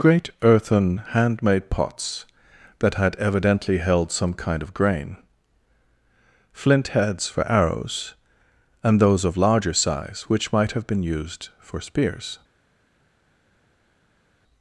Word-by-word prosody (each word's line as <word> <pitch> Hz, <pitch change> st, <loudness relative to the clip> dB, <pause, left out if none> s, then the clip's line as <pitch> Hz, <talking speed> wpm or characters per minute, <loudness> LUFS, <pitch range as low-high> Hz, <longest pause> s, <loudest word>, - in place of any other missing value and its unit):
Great 165 Hz, +1 st, +4 dB
earthen 110 Hz, -5 st, +4 dB
handmade 110 Hz, -5 st, +1 dB
pots -, -, -4 dB, 0.5 s
that -, -, +1 dB
had 95 Hz, -2 st, 0 dB
evidently 100 Hz, -1 st, +1 dB
held 85 Hz, -1 st, 0 dB
some 90 Hz, 0 st, -1 dB
kind 85 Hz, -3 st, -5 dB
of 85 Hz, -, -12 dB
grain, 95 Hz, -7 st, -1 dB, 1.4 s
flint 140 Hz, -1 st, +1 dB
heads 100 Hz, -3 st, 0 dB
for -, -, -2 dB
arrows, -, -, 0 dB, 0.7 s
and 110 Hz, -2 st, +4 dB
those 100 Hz, -2 st, +5 dB
of 90 Hz, -2 st, -1 dB
larger 100 Hz, -2 st, +2 dB
size -, -, -1 dB
which 110 Hz, -1 st, -1 dB
might 105 Hz, -1 st, +2 dB
have 115 Hz, -1 st, -5 dB
been 100 Hz, -4 st, -2 dB
used 80 Hz, 0 st, -7 dB
for -, -, -11 dB
spears. -, -, -4 dB
100 Hz, 115 wpm, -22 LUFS, 90-110 Hz, 1.4 s, those